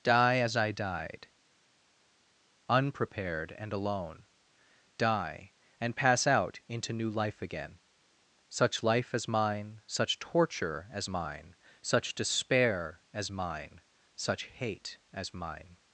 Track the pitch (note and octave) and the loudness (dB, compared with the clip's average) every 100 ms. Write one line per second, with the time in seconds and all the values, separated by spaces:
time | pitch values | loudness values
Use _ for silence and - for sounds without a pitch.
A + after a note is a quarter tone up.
0 | - A#2+ B2 B2+ A#2+ A#2 G#2+ G#2+ G2+ F2 | 6 6 8 6 2 2 0 0 -2 -4
1 | D#2+ - - _ _ _ _ _ _ _ | -6 -12 -20 _ _ _ _ _ _ _
2 | _ _ _ _ _ _ - B2 C#3 - | _ _ _ _ _ _ 2 2 2 -2
3 | A#2+ - F#2 D#2+ E2 - G#2+ G2+ G2+ G2+ | -4 -4 -4 -4 -6 -8 -6 -4 -2 -4
4 | E2 E2 - _ _ _ _ _ _ - | -6 -12 -20 _ _ _ _ _ _ 0
5 | A#2 G#2+ E2 D#2 F#2+ _ _ _ A#2 A#2 | 2 2 -2 -8 -16 _ _ _ -4 2
6 | C#3 B2 C#3+ B2+ F2+ - - A#2 - A2+ | 4 4 4 4 2 -6 -8 -8 -6 -2
7 | A2+ G#2+ G#2+ - F2+ E2 D2 F2+ _ _ | -2 0 -2 -4 -8 -6 -8 -14 _ _
8 | _ _ _ _ _ - B2 - A2+ A#2 | _ _ _ _ _ 2 2 4 2 2
9 | B2 A#2+ - A2 G#2+ G#2 G#2 A2 - - | 2 -4 0 2 2 -2 -8 -16 -8 -2
10 | A2 - - E3+ E3 - F2 D2 G2 G2+ | 0 -2 0 2 2 0 -4 -4 -8 -8
11 | G2 F#2 D#2 D2 E2 - - - - B2 | -4 -4 -4 -10 -16 -20 -20 -14 0 0
12 | - - G#2+ - - C3 B2 F#2 D#2+ D#2 | 0 -4 -2 -2 2 4 4 2 -4 -10
13 | _ G#2+ G2 G2 F2+ D#2 D2+ D#2+ _ _ | _ -8 -6 -4 -4 -6 -10 -18 _ _
14 | _ - - F#2+ - - B2 F#2 - - | _ -6 -4 -4 -6 -8 -6 -6 -12 -16
15 | _ G2 F#2 F#2 E2 D2+ F2+ F2 _ | _ -10 -8 -8 -8 -10 -16 -20 _